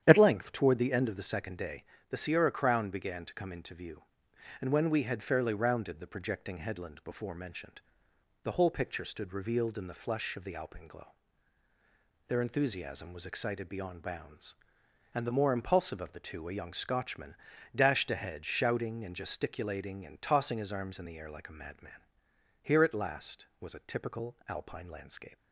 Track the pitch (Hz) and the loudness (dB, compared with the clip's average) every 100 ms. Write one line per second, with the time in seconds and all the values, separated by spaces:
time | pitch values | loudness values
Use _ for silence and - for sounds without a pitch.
0 | - 160 208 104 - - 139 120 123 127 | 12 12 12 8 -4 4 4 6 4 4
1 | 123 98 - 104 - 90 90 71 _ - | 2 -2 -2 -4 -4 -6 -6 -6 _ -20
2 | _ 127 - 165 156 - 131 117 104 95 | _ -2 2 4 2 4 4 4 2 -4
3 | 95 87 85 - 95 87 80 87 85 76 | -6 -6 -10 -8 -8 -8 -12 -12 -10 -12
4 | _ _ _ _ - - 131 147 160 151 | _ _ _ _ -20 -6 2 2 4 2
5 | 113 117 - 131 117 104 117 120 95 80 | 0 -4 2 2 2 2 2 2 -2 -8
6 | 87 101 87 95 - 92 101 95 85 73 | -10 -8 -4 -4 -6 -6 -6 -6 -10 -12
7 | - - 104 87 90 82 - - _ _ | -14 -8 -8 -6 -10 -12 -14 -20 _ _
8 | _ _ _ _ 120 - 175 - 127 - | _ _ _ _ -4 4 2 4 -4 -4
9 | 92 - 95 95 98 117 117 107 90 85 | -8 -8 -6 -4 0 0 0 -2 -8 -8
10 | - 110 - - 92 80 80 82 80 80 | -6 -4 -4 -6 -8 -8 -10 -12 -16 -18
11 | - _ _ _ _ _ _ _ _ _ | -18 _ _ _ _ _ _ _ _ _
12 | _ _ _ 123 120 147 139 95 73 73 | _ _ _ 0 0 0 0 -2 -8 -10
13 | 87 87 87 - 110 101 90 98 95 87 | -10 -10 -6 -4 -2 -4 -6 -6 -6 -6
14 | 90 85 76 73 - - _ _ _ _ | -8 -8 -12 -16 -16 -16 _ _ _ _
15 | _ 120 117 127 143 123 - 180 - 95 | _ -4 0 2 4 2 4 2 2 -6
16 | 87 - - 87 82 98 87 - - 127 | -8 -10 -10 -8 -6 -6 -6 -8 -2 -2
17 | - - 71 - - - - 117 135 131 | -4 -10 -12 -16 -20 -20 -10 4 4 4
18 | - 110 98 78 - - 123 120 113 113 | -2 -4 -4 -6 -4 0 2 2 -2 -6
19 | 98 90 92 - 113 - 104 98 95 98 | -8 -8 -4 -2 -2 -2 -4 -4 -6 -10
20 | 78 78 - 143 - 113 98 101 95 92 | -12 -12 2 2 2 -4 -2 -4 -6 -8
21 | 85 80 78 76 - 78 76 73 - - | -10 -10 -10 -12 -14 -14 -14 -14 -18 -20
22 | _ _ _ _ _ _ - 151 160 107 | _ _ _ _ _ _ 2 6 6 2
23 | 92 76 - - - _ 87 - - 120 | -4 -6 -10 -12 -16 _ -12 -12 -6 -4
24 | - 117 120 - - 80 - 85 87 76 | -4 -6 -8 -10 -8 -8 -8 -14 -12 -14
25 | 71 - - - _ | -12 -12 -12 -18 _